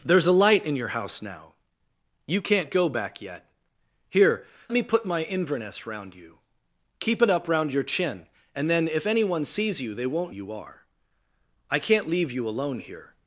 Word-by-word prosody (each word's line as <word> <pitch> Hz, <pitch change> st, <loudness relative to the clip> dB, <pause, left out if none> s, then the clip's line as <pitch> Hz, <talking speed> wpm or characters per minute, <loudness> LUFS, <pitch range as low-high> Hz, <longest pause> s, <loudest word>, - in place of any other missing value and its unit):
There's 175 Hz, 0 st, +5 dB
a -, -, +7 dB
light 200 Hz, +2 st, +6 dB
in 150 Hz, -2 st, -2 dB
your 125 Hz, -4 st, -4 dB
house -, -, -3 dB
now. -, -, -14 dB, 0.7 s
You 190 Hz, +8 st, -1 dB
can't 190 Hz, -6 st, +1 dB
go 180 Hz, -2 st, +2 dB
back -, -, -6 dB
yet. -, -, -13 dB, 0.6 s
Here, 405 Hz, -, +4 dB, 0.3 s
me 245 Hz, 0 st, +3 dB
put 225 Hz, -1 st, 0 dB
my 170 Hz, -3 st, -2 dB
Inverness 150 Hz, -, -5 dB
round 105 Hz, -4 st, -10 dB
you. 85 Hz, -2 st, -22 dB, 0.6 s
Keep 230 Hz, +1 st, 0 dB
it 235 Hz, -, +6 dB
up 175 Hz, -2 st, +1 dB
round 155 Hz, -3 st, +1 dB
your 140 Hz, 0 st, 0 dB
chin, 135 Hz, -, -2 dB, 0.3 s
and 145 Hz, +3 st, -2 dB
then 165 Hz, -1 st, +2 dB
if 155 Hz, +2 st, -2 dB
anyone 210 Hz, -8 st, +1 dB
sees 205 Hz, -3 st, +2 dB
you 115 Hz, -4 st, -6 dB
they 125 Hz, +4 st, -4 dB
won't 170 Hz, +6 st, -4 dB
you 100 Hz, +2 st, -11 dB
are. 105 Hz, -, -14 dB, 0.9 s
I 145 Hz, -, +1 dB
can't 215 Hz, +3 st, +2 dB
leave 170 Hz, -3 st, 0 dB
you 120 Hz, -2 st, -4 dB
alone 130 Hz, +3 st, -4 dB
here. -, -, -16 dB
160 Hz, 185 wpm, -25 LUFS, 130-190 Hz, 0.9 s, a